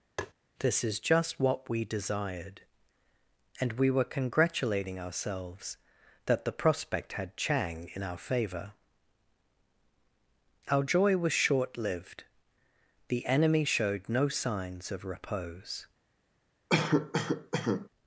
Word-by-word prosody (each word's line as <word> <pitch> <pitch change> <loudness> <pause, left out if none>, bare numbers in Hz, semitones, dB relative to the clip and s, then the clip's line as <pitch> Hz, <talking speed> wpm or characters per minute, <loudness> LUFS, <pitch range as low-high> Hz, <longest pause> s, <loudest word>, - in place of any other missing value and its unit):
This - - +3
is 110 -1 0
just 165 +7 +3
what 130 -1 +1
we 115 -1 -1
desired; 100 -3 -4 1.0
and 125 -3 0
we 135 +3 +4
were 130 -1 +3
congratulating 125 - +1
ourselves 90 +1 -6 0.5
that - - +2
the - - 0
prospect - - 0
had - - -6
chang 85 +1 -1
in 95 - -6
our 90 -2 -5
favour. 105 -4 -3 2.0
Our 140 0 +4
joy 185 +7 +5
was 165 -4 +1
short 130 -2 +3
lived: 95 -5 -5 0.8
the 120 -1 -1
enemy 155 +4 +4
showed 100 -8 +1
no 130 +5 +3
signs 95 -10 -3
of 95 -1 -6
repose. 90 -1 -7
110 Hz, 105 wpm, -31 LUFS, 95-135 Hz, 2.0 s, joy